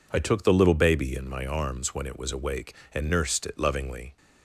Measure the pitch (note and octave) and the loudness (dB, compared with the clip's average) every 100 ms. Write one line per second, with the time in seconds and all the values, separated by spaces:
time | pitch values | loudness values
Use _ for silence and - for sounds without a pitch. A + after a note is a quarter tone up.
0 | _ - - A2+ - F#2 F#2 D#2 E2 D#2 | _ -4 0 2 6 6 6 6 4 2
1 | C2 C2 C2 C2 C2 D#2 D2 B1+ C2 C#2+ | -2 -6 -8 -8 -4 -4 -4 -4 -6 -6
2 | C#2 - B1+ B1+ C#2+ C2 B1 - - - | -8 -8 -8 -6 -4 -6 -8 -20 -10 -6
3 | D2+ F2 D2 - - - D2 C#2+ C2+ A#1+ | 0 0 0 -4 -6 -2 -2 -2 -6 -10
4 | B1+ _ _ _ | -14 _ _ _